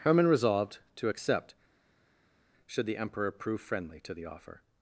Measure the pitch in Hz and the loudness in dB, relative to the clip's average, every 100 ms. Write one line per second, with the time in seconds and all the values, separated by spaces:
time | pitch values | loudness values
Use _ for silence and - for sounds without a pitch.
0 | 156 170 170 143 117 101 104 - _ - | 6 6 6 6 4 2 -2 -6 _ -4
1 | 113 - - 107 - - _ _ _ _ | -4 -2 0 -2 -2 -20 _ _ _ _
2 | _ _ _ _ _ _ _ - 110 107 | _ _ _ _ _ _ _ -4 -4 -4
3 | 110 - 101 - - 110 - 101 82 78 | -6 -4 -4 -4 -6 -6 -4 -6 -6 -14
4 | - 85 82 80 - - _ _ | -14 -12 -10 -14 -18 -20 _ _